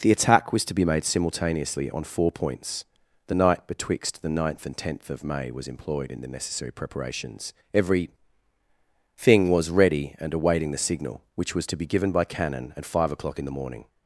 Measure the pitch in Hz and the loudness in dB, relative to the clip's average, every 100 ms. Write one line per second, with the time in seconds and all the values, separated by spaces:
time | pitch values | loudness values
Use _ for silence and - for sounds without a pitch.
0 | 110 107 - 120 - 113 - 90 87 78 | 6 4 6 6 6 -2 0 2 4 2
1 | - 87 85 - 85 80 69 69 69 78 | 0 0 0 -2 -2 -2 -4 -4 -4 -6
2 | 78 - 85 - 78 64 - - - _ | -6 0 0 0 -4 -4 -10 -10 -12 _
3 | _ _ - 92 92 87 - - - 90 | _ _ -2 4 4 4 -4 -8 -4 -2
4 | - - 80 80 80 76 - 65 82 62 | -4 -8 -4 0 -2 -4 -10 -8 -8 -8
5 | - 67 73 71 64 64 65 64 - 73 | -8 -8 -6 -6 -6 -10 -12 -12 -6 -4
6 | 65 64 64 65 - - 62 - 71 - | -4 -10 -10 -10 -10 -8 -10 -10 -10 -6
7 | 62 - 64 52 - _ _ 101 90 95 | -8 -8 -10 -12 -14 _ _ 2 4 2
8 | 82 _ _ _ _ _ _ _ _ _ | 0 _ _ _ _ _ _ _ _ _
9 | _ - - 107 92 87 82 90 92 76 | _ 2 6 8 8 4 4 4 6 4
10 | 69 - 78 82 82 82 78 69 - 82 | -4 -8 -6 0 2 2 0 -4 -2 -2
11 | 71 - _ - 87 87 - 78 82 98 | -4 -8 _ -6 -4 -2 -4 -6 -2 0
12 | 98 87 87 - 80 64 64 71 71 87 | 2 0 0 -2 -4 -4 -8 -12 -4 0
13 | 80 71 76 73 69 69 65 55 - _ | 0 -2 -6 -6 -6 -6 -8 -10 -16 _